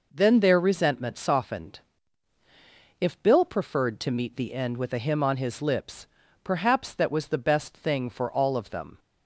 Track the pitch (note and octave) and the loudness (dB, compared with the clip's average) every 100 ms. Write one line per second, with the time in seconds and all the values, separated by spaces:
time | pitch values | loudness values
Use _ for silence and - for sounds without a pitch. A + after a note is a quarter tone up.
0 | _ C#3 G3+ A#3+ G3 F3+ F#3 F#3 D#3+ D#3 | _ 2 4 6 6 6 4 2 0 0
1 | B2 - - C#3 - G2 E2 - _ _ | -6 -4 0 0 -2 -10 -10 -18 _ _
2 | _ _ _ _ _ _ - _ _ _ | _ _ _ _ _ _ -20 _ _ _
3 | F3 - G3 D4+ F4+ - - C#3+ B2+ G#2+ | -4 0 4 4 4 -4 -2 -2 -2 -2
4 | - A#2+ A#2+ - A#2+ B2 B2 A#2+ B2 B2 | -4 -2 -4 -6 -6 -4 -6 -4 -4 -4
5 | C3 D3+ C#3 C3 C3 - D3 A#2+ - - | -2 0 0 0 -4 -4 -2 -2 -4 -20
6 | - _ _ _ - F3+ G#3+ C4 - - | -20 _ _ _ -6 -2 0 0 -2 -4
7 | E3 D3+ - D3 B2 D3 - _ D#3+ C#3 | -2 -2 -4 -4 0 0 -2 _ -4 -2
8 | B2 - B2 C3 C3+ B2+ G#2 F2 D#2 - | -4 -4 -4 0 0 -2 -6 -10 -10 -18
9 | _ _ | _ _